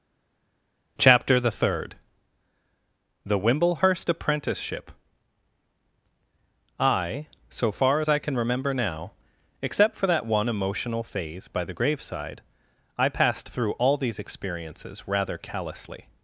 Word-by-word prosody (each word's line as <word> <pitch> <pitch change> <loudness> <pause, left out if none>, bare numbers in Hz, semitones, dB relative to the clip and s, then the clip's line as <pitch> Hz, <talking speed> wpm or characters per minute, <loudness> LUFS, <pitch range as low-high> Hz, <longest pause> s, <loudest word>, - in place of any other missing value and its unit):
CHAPTER 130 0 +8
THE 120 -1 +1
THIRD - - -1 1.3
THE 105 0 +1
WIMBLEHURST 170 - +2
APPRENTICESHIP 150 -3 -2 1.9
I 110 - +1 0.2
So 115 -3 0
far 135 +7 +2
as 155 - -1
I 150 -1 +3
can 145 -4 -3
remember 125 +4 0
now, 95 -12 -3 0.5
except 210 +2 +3
for 195 - 0
that 170 -8 +2
one 110 0 +1
emotional 115 +2 -2
phase 90 -4 -7
by - - -3
the - - -8
graveside, - - -3 0.5
I - - +3
passed - - +1
through 115 -4 -2
all 135 +4 +2
these 120 -6 -3
experiences 85 -5 -6
rather 100 0 -1
callously. - - -9
120 Hz, 115 wpm, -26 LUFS, 100-145 Hz, 1.9 s, CHAPTER